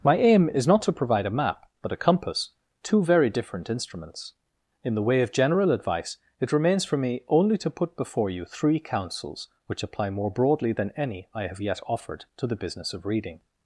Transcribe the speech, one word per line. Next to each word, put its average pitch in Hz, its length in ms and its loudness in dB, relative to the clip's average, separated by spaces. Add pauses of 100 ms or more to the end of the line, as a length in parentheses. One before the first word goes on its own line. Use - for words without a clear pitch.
My 143 140 6
aim 208 320 8
is 131 160 0
not 196 180 6
to 185 100 0
provide 113 340 2
a 104 100 -2
map, 131 300 -2 (160)
but 92 80 -6
a 95 60 -4
compass - 520 0 (320)
two 208 220 2
very 160 260 4
different 98 400 -6
instruments. 90 640 -10 (500)
In 117 120 -2
the 107 80 0
way 127 180 2
of 120 100 0
general 170 380 2
advice 92 480 -4 (220)
it 127 120 -4
remains 175 340 2
for 147 120 -2
me 127 300 -2
only 196 320 4
to - 100 -4
put - 260 -6
before 107 360 -4
you 90 120 -8
three 156 360 0
counsels - 680 -8 (200)
which - 160 -6
apply 104 260 -4
more 101 220 -4
broadly 123 420 2
than 104 240 -2
any 113 380 -8
I 107 100 -6
have 92 160 -8
yet 101 240 -4
offered - 400 -8 (120)
to 127 100 -4
the 117 80 -2
business 90 400 -10
of 90 100 -14
reading. 98 360 -4 (240)